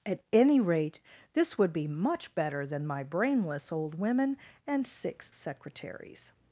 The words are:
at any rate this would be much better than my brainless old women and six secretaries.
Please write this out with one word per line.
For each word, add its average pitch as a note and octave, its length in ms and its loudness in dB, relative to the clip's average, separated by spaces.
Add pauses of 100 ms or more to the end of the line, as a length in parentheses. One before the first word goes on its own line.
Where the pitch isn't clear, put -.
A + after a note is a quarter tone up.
at F#3+ 160 -2 (120)
any C4+ 260 8
rate D#3+ 400 2 (340)
this E4 240 0
would F#3+ 140 6
be D3+ 160 -2
much F3+ 480 -2
better C#3+ 300 -2
than D3 200 -6
my C#3 180 -4
brainless F3 680 -2
old D#3 240 -4
women B3 400 0 (320)
and C#4 180 -2
six - 460 -10
secretaries. - 1000 -14 (200)